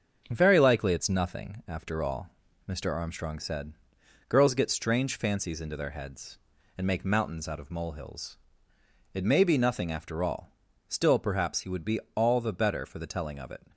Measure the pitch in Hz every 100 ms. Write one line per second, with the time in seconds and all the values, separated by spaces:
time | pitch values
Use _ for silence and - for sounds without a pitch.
0 | _ _ - 117 185 185 135 120 98 85
1 | - 92 90 - 52 101 - 80 - 80
2 | 71 65 95 _ _ _ - 90 92 78
3 | 82 - 80 78 - 76 76 - _ _
4 | _ _ _ 127 139 127 113 - 113 120
5 | 131 - 107 101 87 82 78 73 71 73
6 | 69 67 - - _ _ _ - 95 92
7 | - 107 95 82 80 73 71 85 85 76
8 | 67 67 - - _ _ _ _ _ _
9 | _ 98 95 151 185 143 120 120 85 80
10 | - 80 90 - - _ _ _ _ -
11 | 165 123 107 98 85 - 92 90 82 110
12 | - - 117 123 113 90 107 78 69 -
13 | 80 95 78 71 64 - -